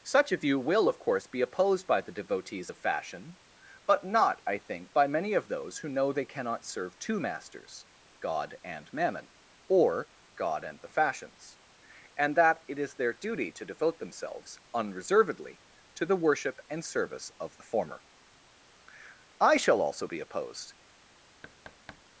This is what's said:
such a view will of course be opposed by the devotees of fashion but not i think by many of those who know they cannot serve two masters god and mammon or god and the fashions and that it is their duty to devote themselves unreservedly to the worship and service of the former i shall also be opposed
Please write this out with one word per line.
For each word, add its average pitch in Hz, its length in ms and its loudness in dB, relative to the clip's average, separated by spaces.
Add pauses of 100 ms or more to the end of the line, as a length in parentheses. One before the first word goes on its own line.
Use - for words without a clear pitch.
such - 280 4
a 180 60 2
view 139 220 2
will 147 300 4
of 123 100 -2
course 98 280 0
be 123 140 -2
opposed 185 440 2
by 104 160 2
the 104 100 -12
devotees 92 600 -4
of 87 80 -12
fashion 92 600 -4 (480)
but 196 200 2
not 190 420 2
i 202 100 -2
think 90 360 -10
by 143 140 6
many 170 260 -2
of 160 160 0
those 85 300 -6
who 156 100 -8
know 135 240 0
they 135 120 -2
cannot 120 400 -6
serve 92 340 -8
two 220 200 -4
masters - 680 -10 (340)
god 78 420 -4
and 82 300 -12
mammon 127 400 -4 (340)
or 135 420 4 (260)
god 80 280 -4
and 78 180 -12
the - 60 -16
fashions - 720 -4 (600)
and 147 180 0
that 160 320 6
it 143 120 -6
is 143 160 -4
their 120 180 0
duty 156 380 -6
to - 120 -14
devote 151 360 -2
themselves - 600 -12 (140)
unreservedly 113 880 0 (320)
to - 120 -4
the 170 100 2
worship 147 520 0
and 160 160 -8
service 78 560 -4
of 82 180 -8
the - 60 -20
former 80 400 -4 (1400)
i 269 160 8
shall 123 260 4
also 76 260 -2
be 82 120 -6
opposed 65 540 -8 (1500)